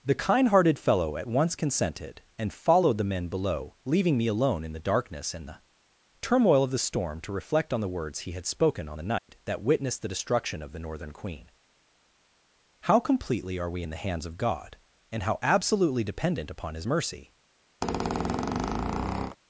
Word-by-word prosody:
The 140 +1 +3
kind 250 +7 +4
hearted 185 - +6
fellow 80 -5 +2
at - - -6
once 145 +9 +2
consented, 125 - -2 0.2
and 105 -3 -2
followed 165 - +5
the 110 - 0
men 95 -3 -2
below, 95 +2 -4
leaving 165 +1 +3
me 115 - +1
alone 115 -4 +1
in 80 - -8
the 80 - -9
darkness - - -1
and - - -11
the - - -15 0.6
turmoil 230 - +6
of 130 - -1
the 130 - 0
storm 80 -7 -2
to 100 - -9
reflect 155 +11 -1
on 120 -3 0
the 100 - -2
words 80 -4 -5
he 90 - -8
had 90 0 -7
spoken 145 - +1
on 75 - -10
the 75 - -10
night 105 +1 -4
that - - -4
witnessed 130 0 +1
the 110 - -4
destruction 95 -3 -2
of 75 - -12
the 80 - -11
Northern 80 -2 -9
Queen: - - -11 1.3
"How 225 - +6
completely 120 - -1
are 85 0 -3
we 90 0 -5
in 85 - -6
the 80 +5 -9
hands 85 -5 -4
of 85 0 -11
God, - - -3 0.3
and - - -4
how - - 0
absolutely 180 - +3
dependent 105 -2 -3
upon 80 - -9
His 80 - -8
Mercy!" - - -2
105 Hz, 180 wpm, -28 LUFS, -, 1.3 s, hearted